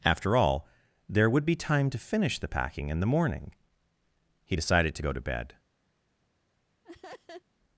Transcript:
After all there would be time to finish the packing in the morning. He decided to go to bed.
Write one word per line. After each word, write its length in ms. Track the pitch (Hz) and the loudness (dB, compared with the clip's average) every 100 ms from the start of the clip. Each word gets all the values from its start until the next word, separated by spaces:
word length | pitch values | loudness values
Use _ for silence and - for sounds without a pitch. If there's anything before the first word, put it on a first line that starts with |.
After 320 | 85 82 98 | 2 2 2
all 320 | 123 82 67 - _ _ _ - | 4 4 2 -6 _ _ _ -2
there 220 | 101 110 | 4 4
would 160 | 139 | 4
be 100 | 151 | 2
time 340 | 170 - 147 139 | -2 0 0 0
to 80 | 117 | -2
finish 420 | - 220 170 - | -4 0 0 -2
the 80 | - | -4
packing 400 | 69 64 - 71 | -4 -4 -6 -4
in 140 | 78 | 0
the 40 | |
morning. 460 | 101 151 160 71 67 - _ _ _ _ _ _ _ _ | 0 2 0 -4 -10 -18 _ _ _ _ _ _ _ _
He 100 | _ | _
decided 420 | 82 - 87 80 | -4 2 2 2
to 80 | - | -2
go 120 | 73 | -4
to 100 | 65 | -4
bed. 320 | 67 60 60 - _ _ _ _ _ _ _ _ _ _ _ _ 349 349 330 427 - 349 _ _ _ | -6 -6 -8 -16 _ _ _ _ _ _ _ _ _ _ _ _ -20 -20 -18 -20 -18 -20 _ _ _